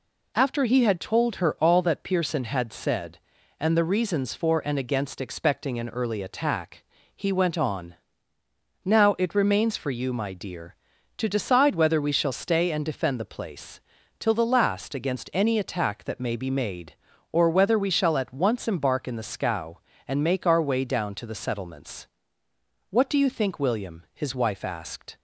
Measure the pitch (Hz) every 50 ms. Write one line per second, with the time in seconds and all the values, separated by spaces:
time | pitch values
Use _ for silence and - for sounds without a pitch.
0 | _ _ _ _ _ _ _ 214 254 269 - 294 269 208 247 269 240 220 190 170
1 | - - 220 233 240 240 202 - 180 156 - _ 156 170 175 180 160 170 151 -
2 | _ - 185 175 160 - - 135 123 107 131 131 123 113 - - - 147 123 98
3 | 85 85 80 _ _ _ _ _ _ _ _ _ 156 160 165 165 165 160 196 220
4 | 240 - 175 143 131 - - - - 160 160 160 - 147 147 139 131 117 139 135
5 | 143 139 - - 135 - - - - 156 139 _ - 143 123 117 117 117 - 123
6 | 123 117 113 104 95 92 - - 160 156 123 92 85 _ - - _ _ _ _
7 | _ _ _ - - 196 190 180 185 175 156 170 143 113 98 92 87 87 90 _
8 | _ _ _ _ _ _ _ _ _ _ _ _ _ _ _ _ _ 185 214 220
9 | 208 208 - - 185 170 - 202 196 202 202 208 220 233 - - - 147 131 120
10 | 127 131 123 120 107 98 95 90 - 98 90 82 82 85 - _ _ _ _ _
11 | _ _ _ - - 202 202 208 - - 254 247 277 294 196 165 160 156 160 156
12 | 143 147 139 - - 143 123 - - - 165 165 175 180 156 151 147 156 - -
13 | - 147 135 113 110 _ - - 95 80 73 - - - - - _ _ _ _
14 | _ _ _ _ - 220 220 208 233 233 254 247 190 117 92 92 - - - 131
15 | 117 135 127 127 - - - 175 208 226 226 214 190 - - 180 147 110 104 -
16 | - - 135 - 127 120 120 117 131 131 135 135 123 104 92 87 85 82 - _
17 | _ _ _ _ _ _ - 170 170 165 160 185 196 190 226 214 196 196 - -
18 | 208 170 160 135 - - - 131 170 208 247 233 - 226 208 156 135 135 127 127
19 | - 131 120 113 107 - - - - 123 110 95 80 82 82 _ _ _ _ _
20 | _ - 135 143 147 160 185 185 - 180 165 170 156 139 131 131 135 120 135 117
21 | 107 104 98 - - 110 110 - - 123 107 101 92 87 82 73 - - - -
22 | - _ _ _ _ _ _ _ _ _ _ _ _ _ _ _ _ _ - 226
23 | 269 _ - 285 277 262 - - 214 196 - - 143 127 117 107 98 87 82 85
24 | - _ _ - 151 131 123 127 120 110 101 - - 98 87 82 82 - - -
25 | _ - - _